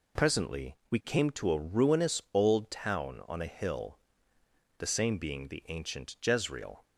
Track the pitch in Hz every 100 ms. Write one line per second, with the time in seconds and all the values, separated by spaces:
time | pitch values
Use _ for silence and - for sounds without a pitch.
0 | _ - 151 117 80 69 65 - _ 117
1 | - - 147 - 95 78 80 104 139 160
2 | 170 - _ 98 104 110 107 - 107 95
3 | 67 60 50 82 80 - 95 65 52 -
4 | _ _ _ _ _ _ _ _ - -
5 | 113 101 78 69 69 78 - 82 78 -
6 | 64 - - 120 - 64 50 50 _